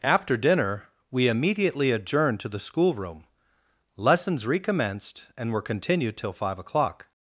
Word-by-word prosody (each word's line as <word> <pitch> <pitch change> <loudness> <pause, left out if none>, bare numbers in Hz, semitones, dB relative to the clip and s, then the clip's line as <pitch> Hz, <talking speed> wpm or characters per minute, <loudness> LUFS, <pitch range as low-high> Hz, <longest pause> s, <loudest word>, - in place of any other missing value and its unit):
After - - +3
dinner, 100 +1 +2 0.3
we 125 -1 +3
immediately 145 - +2
adjourned 120 +3 +1
to - - -6
the 105 - -7
schoolroom: 100 - -1 0.7
lessons 165 - +2
recommenced, 155 - -2
and 115 -2 -4
were 110 -1 -1
continued 115 - -1
till - - -6
five 95 -2 -4
o'clock. 95 - -2
120 Hz, 135 wpm, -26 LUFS, 105-165 Hz, 0.7 s, After